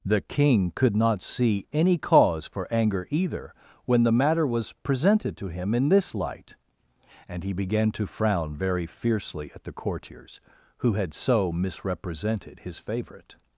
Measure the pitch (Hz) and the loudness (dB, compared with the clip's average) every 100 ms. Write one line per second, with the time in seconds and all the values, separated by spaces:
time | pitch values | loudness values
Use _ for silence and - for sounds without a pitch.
0 | 95 104 - - 143 113 90 - 127 104 | 2 0 0 2 4 4 2 2 2 4
1 | 113 101 - - 120 101 - 151 180 175 | 2 0 -6 -2 0 0 -2 0 2 2
2 | - 156 104 82 - 98 92 113 110 95 | 4 6 6 0 -6 -8 -2 0 2 0
3 | 90 151 180 90 67 _ - _ - 120 | -2 -2 -2 -4 -8 _ -20 _ 0 4
4 | 117 117 139 165 143 117 110 - - 131 | 4 4 4 2 0 -2 -4 -8 -2 2
5 | 165 214 104 80 95 82 92 120 139 196 | 2 2 0 -6 -8 -4 -2 0 4 2
6 | - 104 87 - - - _ _ _ _ | 2 -6 -6 -8 -18 -20 _ _ _ _
7 | _ - - 87 92 92 95 107 110 - | _ -20 -10 -6 -4 -4 0 2 0 0
8 | 101 - 110 92 78 76 95 92 82 - | -6 0 0 0 -2 -2 -2 0 -4 -4
9 | 120 110 - 80 76 - - - 104 85 | -2 -2 -4 -10 -10 -12 -14 -8 -6 -6
10 | - 62 58 - _ _ _ _ 120 104 | -10 -20 -20 -20 _ _ _ _ -2 0
11 | 90 - - 117 95 85 92 - 95 90 | -4 -4 0 2 2 0 -4 -4 -6 -4
12 | - 82 104 110 - 92 - 85 - 120 | -6 -4 -4 -4 -6 -14 -12 -12 -6 -6
13 | 113 98 _ - _ | -6 -16 _ -20 _